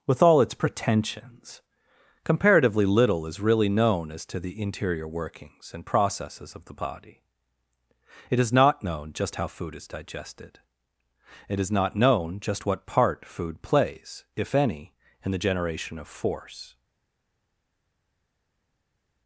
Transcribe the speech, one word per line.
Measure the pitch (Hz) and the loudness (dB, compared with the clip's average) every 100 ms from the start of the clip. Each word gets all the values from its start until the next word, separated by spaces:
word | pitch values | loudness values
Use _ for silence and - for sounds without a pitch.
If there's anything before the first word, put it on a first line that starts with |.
| - | -2
With | 123 | 4
all | 170 156 | 8 8
its | 117 | 4
pretensions, | - 123 - - 110 107 - - - - - _ _ _ _ _ _ | 0 -4 -2 0 0 0 -10 -16 -20 -20 -20 _ _ _ _ _ _
comparatively | - 160 202 185 127 107 | -2 2 6 6 6 4
little | 101 101 120 85 80 | 4 4 4 2 -4
is | 90 | -2
really | 107 113 104 | 2 2 2
known | 101 113 92 80 | 2 2 2 -4
as | 80 | -12
to | - 92 | -8 -8
the | 90 107 | -8 -6
interior | 101 - 98 82 80 | -6 -4 -4 -2 -4
workings | 82 80 - 76 _ - | -6 -8 -10 -20 _ -16
and | 85 | -16
processes | 82 113 101 - 73 - - | -2 0 2 -2 -10 -12 -16
of | - | -18
the | - | -18
body. | - 69 78 - - _ _ _ _ _ _ _ _ _ - - | -10 -8 -10 -18 -20 _ _ _ _ _ _ _ _ _ -20 -2
It | 123 | 0
is | 120 | 4
not | 123 135 - | 6 6 4
known | 92 78 76 | -6 -6 -8
just | - 101 | -6 -6
how | - 82 | -4 -8
food | - 82 | -6 -10
is | 76 - | -10 -12
digested; | 78 78 76 71 - 82 _ _ _ _ _ _ _ _ - - | -14 -12 -14 -14 -18 -20 _ _ _ _ _ _ _ _ -20 -6
it | 98 | -4
is | 92 | 0
not | 104 95 - | 0 0 2
known | 127 110 82 98 | 2 2 -2 -6
just | - 101 | -6 -6
what | 104 95 - | -4 -6 -2
part | - 113 - | 0 2 0
food | - - 85 80 | -12 -8 -8 -8
plays, | - 147 92 71 - - _ - | 0 0 0 -4 -18 -20 _ -8
if | 98 | -2
any, | 135 139 - - _ _ _ | 0 0 -4 -14 _ _ _
in | 95 | -4
the | 95 | -2
generation | 98 92 85 82 - 80 | 0 0 -2 -6 -10 -12
of | 76 | -14
force. | - 107 78 - - - _ _ _ _ _ _ _ _ _ _ _ _ _ _ _ _ _ _ _ _ _ _ _ _ _ | -6 -4 -4 -12 -20 -20 _ _ _ _ _ _ _ _ _ _ _ _ _ _ _ _ _ _ _ _ _ _ _ _ _